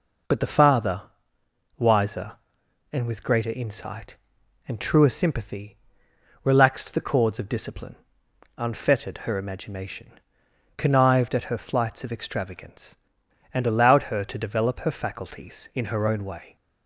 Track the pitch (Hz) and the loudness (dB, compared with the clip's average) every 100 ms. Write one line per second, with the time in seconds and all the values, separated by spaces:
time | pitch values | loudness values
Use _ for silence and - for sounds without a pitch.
0 | _ _ _ 131 117 - 147 127 107 92 | _ _ _ -2 0 6 6 6 0 -4
1 | - _ _ _ _ _ _ _ 117 107 | -10 _ _ _ _ _ _ _ 4 4
2 | 101 - 101 - _ _ _ _ _ 117 | 2 -4 -10 -14 _ _ _ _ _ -6
3 | 120 113 - 117 113 127 113 - 101 104 | -4 -6 0 0 0 -6 -6 -6 -8 -10
4 | - - _ _ _ _ - 113 - 156 | -14 -20 _ _ _ _ -10 -6 2 6
5 | 147 - 175 127 - 104 104 _ _ _ | 6 4 0 -2 -8 -12 -12 _ _ _
6 | _ _ _ _ 135 135 131 - - 160 | _ _ _ _ 2 6 6 4 -6 -6
7 | - 135 113 107 101 113 - - - - | 0 2 2 -2 -6 -4 -6 -8 -14 -16
8 | _ _ _ _ _ - 120 113 - 135 | _ _ _ _ _ -6 -6 -2 2 2
9 | - 90 - 98 98 95 - 98 95 - | 0 -8 -4 -4 -4 -10 -10 -10 -10 -12
10 | - - _ _ _ _ _ - 143 135 | -16 -20 _ _ _ _ _ -4 2 4
11 | 131 127 123 120 - 117 - 127 113 - | 6 4 2 -2 -4 -8 -2 -2 -2 -6
12 | 117 113 - 113 98 92 - - - - | -8 -8 -6 -6 -6 -12 -16 -16 -18 -18
13 | _ _ _ _ _ 131 117 110 120 139 | _ _ _ _ _ -2 0 4 6 6
14 | - 107 101 104 104 110 117 - 160 - | 4 -4 -4 -6 -2 0 0 0 -4 -4
15 | 107 - 92 - - - - 135 110 110 | -8 -6 -12 -12 -14 -14 -8 -8 -4 0
16 | 107 107 98 85 - _ _ _ | 0 -2 -6 -10 -16 _ _ _